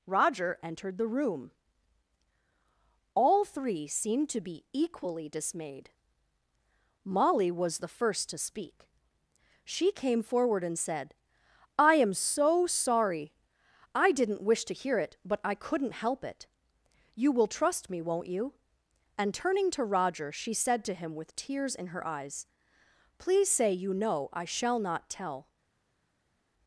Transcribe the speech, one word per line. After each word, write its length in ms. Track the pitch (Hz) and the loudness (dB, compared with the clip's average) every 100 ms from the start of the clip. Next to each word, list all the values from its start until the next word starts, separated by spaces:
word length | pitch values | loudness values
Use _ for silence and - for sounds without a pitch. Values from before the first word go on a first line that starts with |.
| - | 0
Roger 500 | 190 311 208 175 - | 2 2 2 -4 -4
entered 340 | 165 165 196 185 | -10 -8 -8 -4
the 100 | 226 | -2
room. 440 | 247 285 156 117 _ _ _ _ _ _ _ _ _ _ _ _ _ _ _ _ | 0 0 -2 -8 _ _ _ _ _ _ _ _ _ _ _ _ _ _ _ _
All 320 | - 262 403 | 2 4 4
three 420 | 403 294 262 170 147 | 2 -4 -4 -4 -4
seemed 420 | - 214 240 294 | -4 0 0 0
to 120 | 240 | -4
be 240 | 175 160 _ | -6 -12 _
equally 560 | 262 330 - 180 165 151 | -2 -2 -2 -6 -6 -6
dismayed. 640 | 156 - 175 156 135 - _ _ _ _ _ _ _ _ _ _ _ | -6 -6 -8 -10 -12 -18 _ _ _ _ _ _ _ _ _ _ _
Molly 480 | 190 190 285 302 180 | -4 2 4 4 2
was 280 | 175 175 160 | 2 -2 -2
the 80 | 175 | -10
first 420 | - 233 185 - | -2 -2 0 -6
to 80 | 160 | -6
speak; 520 | - - 175 _ - _ _ _ _ _ _ _ | -6 -8 -12 _ -20 _ _ _ _ _ _ _
she 280 | - - 359 | -12 0 0
came 320 | - 269 233 | 2 0 0
forward 400 | 214 247 247 202 | 2 2 4 2
and 140 | 170 165 | 0 -2
said 340 | - 156 135 - _ _ _ _ _ - | -4 -4 -6 -14 _ _ _ _ _ 6
"I 180 | 302 320 | 6 8
am 180 | 220 | 4
so 500 | 180 - - 294 339 | 2 -2 2 4 4
sorry! 680 | 349 - - 233 208 165 147 _ _ _ _ _ _ | 2 0 2 2 2 -2 -8 _ _ _ _ _ _
I 180 | 247 370 | 2 4
didn't 300 | 277 220 202 | 4 0 0
wish 240 | 196 226 | 2 0
to 140 | - 180 | 0 -6
hear 180 | 269 226 | -2 0
it, 200 | 156 - | -2 -8
but 160 | 180 202 | -4 -2
I 100 | 196 | -2
couldn't 480 | 202 - 302 262 165 | -6 -4 -2 -2 -2
help 220 | 226 262 | -4 -4
it. 240 | 123 - - _ _ _ _ _ _ | -8 -12 -20 _ _ _ _ _ _
You 160 | - 277 | 0 2
will 140 | 247 | 4
trust 420 | 214 - 311 349 - | 2 2 0 0 -6
me, 140 | 175 | -6
won't 240 | 165 170 | -2 -2
you?" 300 | 180 180 262 _ _ _ _ _ _ - | -2 -4 -4 _ _ _ _ _ _ -2
and 160 | 202 | 0
turning 340 | - 359 392 381 | 0 0 2 2
to 140 | - | 0
Roger 480 | 220 190 180 165 147 | 0 2 2 0 -8
she 240 | - - | -6 -4
said 280 | 214 - 240 | -2 0 0
to 100 | 208 | -2
him 200 | 180 165 | -6 -6
with 200 | 156 160 | -8 -10
tears 400 | - - 277 269 | -12 -6 -4 -4
in 180 | - 180 | -4 -8
her 100 | 170 - | -8 -6
eyes 400 | 151 139 - - _ _ _ _ _ _ _ | -6 -8 -10 -14 _ _ _ _ _ _ _
"Please 300 | - 381 381 | 2 2 4
say 220 | - 220 | 4 2
you 220 | 185 196 | 2 -2
know 360 | 190 220 160 139 | 0 0 0 -2
I 120 | 170 | -8
shall 340 | 170 - 247 240 | -6 -2 0 0
not 320 | 190 165 _ | -2 -4 _
tell." 400 | - 180 135 - _ _ _ _ _ _ _ _ _ _ _ | -10 -8 -8 -14 _ _ _ _ _ _ _ _ _ _ _